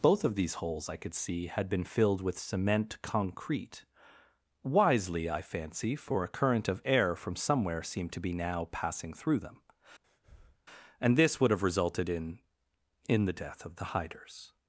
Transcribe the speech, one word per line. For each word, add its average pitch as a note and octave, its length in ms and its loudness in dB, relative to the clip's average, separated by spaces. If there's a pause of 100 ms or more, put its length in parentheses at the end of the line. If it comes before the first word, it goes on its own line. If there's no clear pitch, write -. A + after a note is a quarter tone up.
Both F#3 220 6
of A#2 100 2
these F#2 220 0
holes, E2 340 -4
I D#2+ 80 -8
could E2+ 160 -8
see, F2 320 -4
had F#2+ 240 -4
been F#2 140 0
filled G2+ 380 2
with F#2 180 -2
cement G#2 600 0
concrete - 840 -4 (760)
wisely, A#2+ 640 2
I D#2+ 140 -2
fancy, F2 540 -4
for A2 280 -2
a F2 80 -4
current B2 360 2
of F#2 180 -2
air G#2+ 300 4
from F2+ 200 -6
somewhere F#2+ 460 0
seemed F2 320 -6
to - 60 -6
be F2+ 120 -4
now F2 400 -2
passing - 400 -6
through C#3+ 280 0
them: - 240 -12 (1400)
and B2 160 6
this D#3 240 4
would B2 100 6
have F#2+ 120 4
resulted F2 440 2
in E2+ 320 -4 (680)
in G#2+ 180 4
the F2+ 80 0
death - 320 -10
of E2+ 120 -12
the - 200 -6
hiders. - 560 -10 (140)